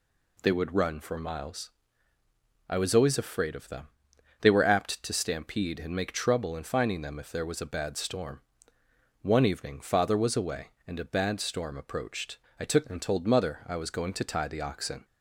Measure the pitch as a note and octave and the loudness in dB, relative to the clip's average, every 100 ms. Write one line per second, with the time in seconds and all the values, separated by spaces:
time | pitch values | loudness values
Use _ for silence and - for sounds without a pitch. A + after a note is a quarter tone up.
0 | _ _ _ _ G2 F2+ F2 F#2+ F2 D#2 | _ _ _ _ 0 2 0 2 0 -2
1 | - E2 D#2+ D#2+ C#2+ - - _ _ _ | -8 -6 -4 -6 -8 -10 -16 _ _ _
2 | _ _ _ _ _ _ - F#2 F#2 A#2 | _ _ _ _ _ _ -4 0 6 6
3 | C#3 C#3 - - D#2+ C#2 - C2 C#2+ _ | 6 2 -4 -2 -2 -4 -12 -14 -14 _
4 | _ _ _ _ A2 G2+ E2 G2+ - - | _ _ _ _ 6 8 6 4 2 -8
5 | - - - E2 D#2+ A2 F2+ D#2+ D#2+ F2+ | -4 -4 -2 -4 -4 -2 -2 -4 -4 -4
6 | F2+ - - B2 F#2 E2 D#2 B2+ A#2+ F2 | -4 -2 2 2 0 -6 -2 0 2 0
7 | D2 D2 - F2 E2 E2 E2 D#2+ D2+ D2 | -6 -8 -6 -6 -4 -6 -6 -4 -4 -6
8 | - F#2 E2 D2 _ _ _ _ _ _ | -6 -6 -8 -10 _ _ _ _ _ _
9 | _ _ F#2 A2+ A#2+ E2+ C#2+ D2 - F#2 | _ _ 4 6 6 2 -8 -12 0 2
10 | F2 G#2+ A#2 B2 F2+ C#2+ - _ - E2+ | 4 2 2 0 -2 -6 -10 _ -10 -8
11 | D#2+ F#2+ G2 G#2+ - - E2 C#2 - D#2+ | -2 0 0 -2 -4 -4 -6 -8 -8 -8
12 | - - - - _ _ F2 D3 - F2+ | -6 -8 -10 -12 _ _ 2 2 2 -6
13 | - F#2+ F#2 B2 F2+ D2 - F2 D#2+ - | 0 0 4 4 2 -6 -6 -6 -4 -4
14 | F2 - - F2 D2 D#2 D2 - - - | -4 -4 -2 -2 -2 -4 -8 -6 -8 -10
15 | - _ | -14 _